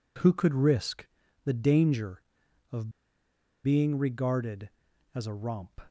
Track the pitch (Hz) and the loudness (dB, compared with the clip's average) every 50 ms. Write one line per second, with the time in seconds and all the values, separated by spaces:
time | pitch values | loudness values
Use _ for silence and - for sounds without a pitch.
0 | _ _ _ - - 180 180 - - 170 139 131 135 151 143 110 - - - - | _ _ _ 4 4 4 4 4 0 0 2 4 4 4 2 2 -2 -8 -12 -14
1 | - _ _ _ _ _ _ _ _ 139 131 117 110 143 147 156 165 156 143 113 | -18 _ _ _ _ _ _ _ _ -6 -4 0 2 4 4 4 4 4 2 -2
2 | 107 95 92 - _ _ _ _ _ _ _ _ _ _ - 117 110 110 - _ | -4 -8 -12 -16 _ _ _ _ _ _ _ _ _ _ -8 -8 -8 -8 -12 _
3 | _ _ _ _ _ _ _ _ _ _ _ _ - 135 143 147 147 147 147 135 | _ _ _ _ _ _ _ _ _ _ _ _ 0 2 2 2 2 0 0 0
4 | 139 135 120 113 131 127 127 127 117 113 107 98 104 101 _ _ _ _ _ _ | -2 -2 -2 -2 -2 0 0 0 -2 -6 -10 -10 -14 -18 _ _ _ _ _ _
5 | _ _ _ 127 107 110 104 104 107 117 117 104 92 - _ - - - | _ _ _ -8 -8 -8 -8 -6 -6 -6 -6 -8 -10 -14 _ -20 -20 -18